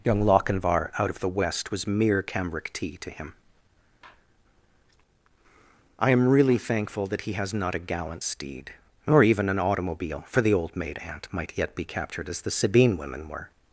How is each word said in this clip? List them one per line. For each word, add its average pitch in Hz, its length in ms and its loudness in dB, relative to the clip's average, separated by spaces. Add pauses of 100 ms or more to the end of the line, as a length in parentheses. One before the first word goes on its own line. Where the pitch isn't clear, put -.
Young 104 200 2
Lochinvar 92 720 2
out 101 140 0
of - 80 -8
the 95 100 -2
west 92 420 -4
was 98 160 -6
mere 104 360 2
cambric 87 500 -6
tea 78 300 -8
to - 80 -12
him. 76 240 -14 (2750)
I 131 140 4
am 123 160 6
really 135 300 6
thankful 104 500 -2
that 101 140 -4
he 107 120 -6
has 98 200 -4
not 92 220 -2
a 82 40 -4
gallant 85 440 -6
steed, 67 520 -10 (340)
nor 151 160 6
even 104 260 4
an 95 120 -2
automobile, 90 680 -2
for 127 140 0
the 107 120 4
old 82 220 -2
maid 76 220 -6 (100)
aunt 78 220 -14
might 82 240 -6
yet 85 220 -4
be 85 80 -6
captured 82 440 -8
as 85 140 -10
the 104 80 -6
Sabine 117 460 4
women 73 320 -10
were. 73 220 -12 (240)